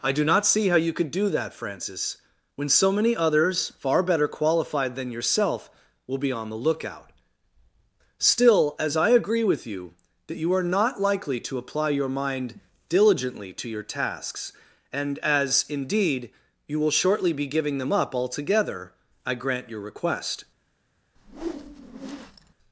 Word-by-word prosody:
"I 135 - +2
do 150 +2 0
not 195 +6 +4
see 210 -1 +5
how 175 - +5
you 165 0 +1
could 160 -4 -2
do 200 +3 0
that, - - -3
Francis, 100 -4 -5 0.4
when 145 +1 -4
so 190 +7 +6
many 220 +4 +2
others, 165 +1 +2
far 135 +5 +2
better 170 -5 +2
qualified 155 -5 -1
than 130 -1 -6
yourself, 120 0 0 0.4
will 135 +1 -3
be 135 0 -1
on 115 -3 -6
the 110 - -7
lookout. 160 +7 -3 1.1
Still, 225 -11 +5
as 155 0 -1
I 180 +8 +4
agree 230 -1 +3
with 205 - 0
you 90 -5 -9 0.3
that 165 - -8
you 165 +3 0
are 185 0 +1
not 195 +5 0
likely 195 -10 0
to 130 - -5
apply 150 +5 -2
your 140 -2 -1
mind 130 -3 -4 0.3
diligently 130 - +2
to 120 - -7
your 105 -1 -6
tasks, 105 - -5 0.4
and 140 0 -4
as, 140 -2 +3
indeed, 140 - -1 0.4
you 150 +1 -3
will 155 0 +1
shortly 185 +2 +3
be 145 -1 -4
giving 145 0 -1
them 130 +7 -2
up 200 -9 0
altogether, 125 - -1 0.3
I 130 - -1
grant 125 -1 -4
your 110 -2 -9
request." 105 +12 -4
145 Hz, 155 wpm, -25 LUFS, 130-180 Hz, 1.1 s, so